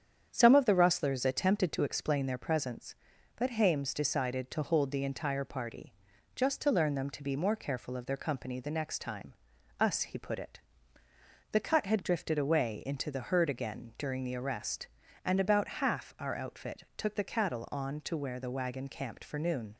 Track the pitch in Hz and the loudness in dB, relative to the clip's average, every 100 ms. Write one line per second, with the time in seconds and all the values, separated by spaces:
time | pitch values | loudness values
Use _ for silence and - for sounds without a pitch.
0 | _ _ _ - 233 277 240 180 175 - | _ _ _ 6 8 10 8 6 6 4
1 | 143 131 135 - 185 202 170 - 147 - | 0 2 0 2 2 2 0 2 -2 0
2 | - 143 135 127 - 160 131 117 - - | 0 0 0 -4 0 0 0 -8 -12 -20
3 | _ _ _ - 254 226 202 147 139 - | _ _ _ -4 -2 4 4 4 -2 -2
4 | 143 151 127 127 127 - 147 160 139 139 | 0 0 0 -2 -2 -4 2 2 4 0
5 | 139 139 147 139 139 135 117 - - _ | -2 -2 -2 -2 -4 -4 -6 -8 -14 _
6 | - _ _ - 269 - 294 196 151 139 | -20 _ _ -2 0 2 2 4 2 0
7 | 139 - 139 139 185 214 - 127 - 127 | -2 -4 -4 0 0 0 -2 -4 -4 -6
8 | 120 139 - 139 131 127 143 160 156 - | -4 -4 -2 -2 -4 -6 -2 -4 -4 -6
9 | - 104 - - _ _ _ - 214 - | -6 -8 -12 -18 _ _ _ 0 0 0
10 | - - - 107 - - _ _ _ - | -6 -8 -6 -6 -6 -14 _ _ _ -20
11 | _ _ - - _ 214 - 311 190 214 | _ _ -20 -20 _ -2 2 0 2 -2
12 | - 175 - 151 139 160 120 107 - 139 | 2 -2 0 0 2 2 2 -2 -4 -4
13 | - 135 117 180 156 127 117 101 113 - | -4 -4 0 2 2 0 -4 -6 -12 -6
14 | 139 131 127 123 135 117 - - - _ | -4 -2 -4 -4 -4 -4 -6 -8 -12 _
15 | - - 185 190 190 208 - - 262 139 | -20 -8 0 2 4 2 2 -2 -2 -2
16 | - - 139 - 131 - 123 - - - | -6 -8 -4 -4 -6 -8 -10 -10 -14 -4
17 | 214 208 196 - 190 120 110 139 135 147 | -4 -2 -4 -2 0 -2 -4 -4 -4 -4
18 | - 156 139 127 123 131 127 131 135 - | -4 -4 -4 -4 -4 -4 -4 -4 -8 -6
19 | 123 - - 147 165 143 107 | -8 -8 -8 -2 0 -2 -4